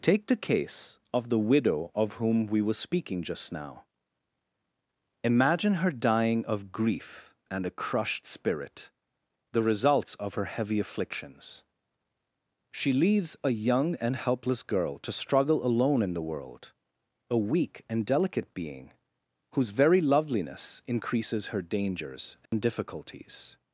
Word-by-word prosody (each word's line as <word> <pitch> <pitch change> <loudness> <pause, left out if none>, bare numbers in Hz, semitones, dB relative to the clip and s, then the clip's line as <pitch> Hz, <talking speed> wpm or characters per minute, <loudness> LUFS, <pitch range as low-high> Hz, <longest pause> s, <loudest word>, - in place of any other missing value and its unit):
Take 205 +6 +4
the 255 - 0
case - - -2 0.2
of 120 -1 0
the 115 - +3
widow 110 - +3
of 105 -1 0
whom 115 -1 +1
we 105 +1 +1
were 105 +1 +1
speaking 160 - -2
just 85 - -4
now, 70 -3 -10 1.4
imagine 140 - +4
her 185 +1 +2
dying 115 -2 +2
of 100 -3 -4
grief 110 +1 -3 0.2
and 95 -1 -3
a - - -8
crushed - - -2
spirit, - - -5 0.6
the 115 - +2
results 115 +6 +3
of 100 -1 -7
her 100 - -2
heavy 110 0 -2
afflictions; 105 - -6 1.1
she 140 - +1
leaves 175 +5 +3
a 135 - +3
young 125 +8 +2
and 120 +2 0
helpless 125 -1 -1
girl 70 - -1
to - - -4
struggle 140 +3 +3
alone 125 +2 +3
in 90 -4 -1
the 80 -1 -4
world, 80 - -9 0.6
a 120 - +2
weak 115 +11 0
and 115 0 -1
delicate 145 - 0
being, 75 -5 -9 0.6
whose 130 -5 +1
very 150 - +6
loveliness 140 - +1
increases 115 -2 -1
her - - -3
dangers 90 -7 -4
and 110 -2 -3
difficulties. 120 -1 -5
115 Hz, 135 wpm, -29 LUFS, 105-135 Hz, 1.4 s, very